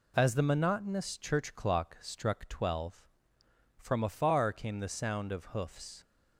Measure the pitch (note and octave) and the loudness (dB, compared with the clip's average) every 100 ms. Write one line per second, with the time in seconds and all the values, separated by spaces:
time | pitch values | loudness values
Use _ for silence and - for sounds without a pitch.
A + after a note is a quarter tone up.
0 | _ - C3 A#2+ D3 D3 E3 G#3 G3+ G3 | _ 4 4 4 4 4 2 0 -2 -4
1 | - - - D3 - - G#2+ E2+ E2 - | -4 -8 -2 -2 -2 -4 2 2 0 -12
2 | - - A2 G2+ - - F#2+ E2 E2+ - | -14 -2 -2 -2 -8 -2 0 0 -4 -10
3 | _ _ _ _ _ _ _ - - A#2+ | _ _ _ _ _ _ _ -20 -2 0
4 | A2 - D3+ D#3 A2 - A2+ G2+ G2 - | 0 0 2 4 2 0 -6 -4 -6 -4
5 | A#2 G#2 G2+ F#2+ - A2 E2+ - - - | -2 -2 -4 -6 -6 -6 -6 -8 -16 -16
6 | _ _ _ | _ _ _